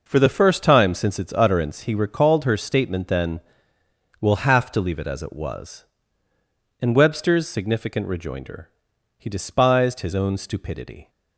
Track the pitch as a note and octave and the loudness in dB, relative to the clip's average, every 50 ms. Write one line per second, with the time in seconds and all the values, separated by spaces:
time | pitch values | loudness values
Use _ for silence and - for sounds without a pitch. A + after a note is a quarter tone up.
0 | _ _ - C#3 C3+ B2+ - - G3 F#3+ F3 - - - D3 B2+ G#2 F#2 F2+ - | _ _ 2 4 4 4 4 4 4 4 4 2 4 6 6 6 6 4 0 0
1 | - G#2 - - F#2 - - F#2 A2+ G2+ F#2+ E2+ D#2 D2 - - - - A2 G#2 | -2 -4 -2 -4 -8 -4 0 2 2 4 4 2 0 -2 -6 -8 -6 -4 -2 -2
2 | G#2+ G2+ - - D3+ D3+ D#3+ D#3 C3 C3+ A2 G2+ - - - C3+ B2+ - F#2 F#2 | -2 -4 0 2 4 4 4 2 2 -2 -2 -2 -2 -2 0 -2 0 0 -4 -6
3 | F2+ - F#2+ F2 F2 E2+ E2 E2 _ _ _ _ _ _ _ _ _ _ _ _ | -2 -2 -2 -2 0 -2 -4 -8 _ _ _ _ _ _ _ _ _ _ _ _
4 | _ _ _ _ - G#2 G#2 G2 - C#3 C3 B2 - - - A2 F#2 F2+ E2 D2+ | _ _ _ _ 0 0 0 2 2 2 2 2 2 0 -4 -4 -2 -2 -4 -6
5 | C#2+ C#2+ C#2 C#2 E2 - - D2 D#2 C2+ G#1 G1+ G1+ - - - _ _ _ _ | -6 -8 -8 -8 -10 -12 -10 -8 -8 -8 -8 -10 -14 -18 -20 -20 _ _ _ _
6 | _ _ _ _ _ _ _ _ _ _ _ _ _ _ _ _ C3 A#2+ A#2 C3 | _ _ _ _ _ _ _ _ _ _ _ _ _ _ _ _ -2 0 4 4
7 | D3 D#3 D3+ - - F3 E3+ E3+ D#3+ - - A2+ F#2 G#2+ A2+ A2 - A2+ - A2 | 4 4 2 -2 0 0 0 0 -2 -4 -6 -6 -2 -2 -4 -4 -4 -6 -6 -6
8 | G2+ F#2+ F#2 F2 E2+ D#2 C2 C2+ C2 - - - - _ _ _ _ _ _ _ | -4 -4 -6 -6 -6 -8 -10 -10 -12 -14 -16 -16 -18 _ _ _ _ _ _ _
9 | _ _ _ _ _ A2 G2+ F#2+ - - _ - B2+ C3 B2+ B2+ B2+ B2+ B2 - | _ _ _ _ _ -8 -8 -8 -10 -4 _ 2 4 4 4 4 2 0 -2 -4
10 | - F2 F2+ F#2+ G2 G2 G2 G2 - - - F#2+ - - D#2 - B1 - - D#2 | -8 -4 -2 -2 -2 -2 -2 -4 -6 -6 -8 -6 -6 -8 -10 -10 -10 -14 -16 -18
11 | - _ _ _ _ _ _ | -20 _ _ _ _ _ _